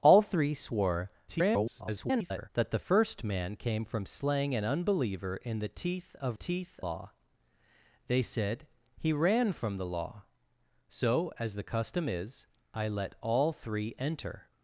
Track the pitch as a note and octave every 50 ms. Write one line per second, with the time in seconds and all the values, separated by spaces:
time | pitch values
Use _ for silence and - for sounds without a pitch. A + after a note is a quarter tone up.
0 | - D3 F3+ G#3 G#3 - - E3+ D3 C#3+ D3+ - - - B2 G#2+ G2 F#2 E2+ E2+
1 | F2+ F#2 - - _ - - E3+ F3 G3+ A3+ A3 G#3+ - - - - - G#2+ -
2 | - - C4 A#3+ F3+ - G2 - - - _ A#2+ A2+ - - G#2+ - - F3+ G#3
3 | A3+ - - - - G#2 G2+ F#2 F2+ F2+ G#2+ - - A#2 A2 A2 A2 - - G#2+
4 | G2 - - - - C#3+ C#3+ C#3 C#3+ C#3+ C3+ A2 G2+ A2 C3+ E3+ F3+ G3+ G3+ E3+
5 | B2+ G#2 F#2+ F2 G2 F#2 F#2+ - - A#2 A2+ G#2+ G#2 G#2 _ - - F3+ F3+ F#3
6 | - - - - C#3 B2+ A2+ - - - F3+ F3+ F3+ - - - - F2 E2 -
7 | F#2+ G2 _ _ _ _ _ _ _ _ _ _ _ _ _ _ _ _ _ _
8 | _ - B2 B2+ A#2+ - - A#2 G#2 G2+ A2+ - - _ _ _ _ _ _ -
9 | - D#3+ D#3 D3 D#3+ F3+ G#3+ A#3+ B3 G#3+ F3 - - G#2+ G2+ F#2+ F#2 F2 F2 E2+
10 | E2 E2+ G2+ G#2 - _ _ _ _ _ _ _ _ _ _ _ _ _ - -
11 | B2+ A#2 A#2 D3 F3+ E3+ - - A#2 A2 G2+ G2+ G2 - - A2+ A2+ - - F3
12 | E3 C3 F#2 F2 F#2 A2+ - - - _ _ _ _ _ - A2 G#2+ A2 G#2 G2+
13 | G2 - - - - A2+ A2+ B2+ C#3+ E3 D3+ - - A#2 G#2+ G#2+ G#2+ A#2 - -
14 | C3 D3 E3 - - F2 E2+ - - _ _ _